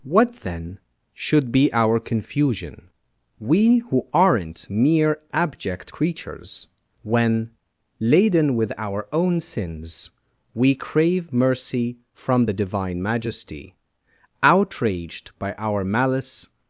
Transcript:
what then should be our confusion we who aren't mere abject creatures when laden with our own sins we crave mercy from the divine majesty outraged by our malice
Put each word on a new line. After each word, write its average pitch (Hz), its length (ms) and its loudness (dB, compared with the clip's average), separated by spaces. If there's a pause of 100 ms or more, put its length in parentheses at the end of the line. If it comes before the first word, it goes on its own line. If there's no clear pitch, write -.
what 202 380 2
then 85 380 -8 (340)
should 139 380 2
be 135 220 4
our 113 260 2
confusion 113 880 -4 (500)
we 208 400 4 (100)
who - 240 0
aren't 127 560 0
mere 151 500 2 (140)
abject 135 600 -4
creatures - 760 -6 (360)
when 113 480 0 (480)
laden 156 560 2
with 110 220 0
our 104 340 -4
own 175 300 0
sins 82 720 -6 (440)
we 131 200 2
crave 170 580 -2
mercy 123 680 0 (160)
from 123 320 2
the 107 100 0
divine 95 480 -2
majesty 107 760 -6 (680)
outraged 123 1000 0
by 101 180 -6
our 104 260 -2
malice 131 640 -2 (220)